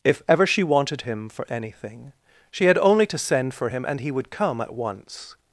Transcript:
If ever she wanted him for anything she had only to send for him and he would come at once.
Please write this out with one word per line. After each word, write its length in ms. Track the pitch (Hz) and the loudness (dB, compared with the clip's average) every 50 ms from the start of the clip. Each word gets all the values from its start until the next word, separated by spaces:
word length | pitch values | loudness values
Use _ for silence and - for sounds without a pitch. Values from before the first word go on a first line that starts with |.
| _ | _
If 200 | 139 135 - - | 2 2 2 4
ever 200 | - 165 165 190 | 2 4 4 4
she 160 | 185 - - 185 | 2 2 0 2
wanted 380 | 156 143 143 143 - 151 135 | 2 2 2 2 0 -6 -8
him 280 | - 127 110 107 110 110 | -6 -8 -8 -8 -8 -12
for 160 | - - - - | -12 -12 -10 -8
anything 640 | 127 117 113 110 - _ - 107 110 120 123 139 _ _ _ _ _ _ _ _ - | -8 -8 -8 -10 -12 _ -14 -14 -14 -16 -20 -20 _ _ _ _ _ _ _ _ -4
she 120 | - 196 | 2 4
had 120 | 180 180 - | 4 4 6
only 260 | - 196 208 220 214 | 6 6 6 6 4
to 120 | 208 - | 0 -2
send 360 | 151 - - 151 131 127 131 127 | -6 0 2 2 2 2 -2 -4
for 160 | - 127 | -4 -6
him 180 | 113 127 127 127 | -4 -4 -4 -4
and 140 | - 143 135 | -4 -6 -4
he 100 | 120 147 | -6 -4
would 200 | 135 135 123 _ | -4 -4 -6 _
come 280 | - - 208 180 127 117 | -4 -2 -2 -2 0 -4
at 140 | 113 - | -6 -8
once. 640 | - 117 117 107 98 95 - - - - - - - _ _ _ | -6 -6 -6 -6 -6 -8 -14 -18 -18 -18 -18 -18 -20 _ _ _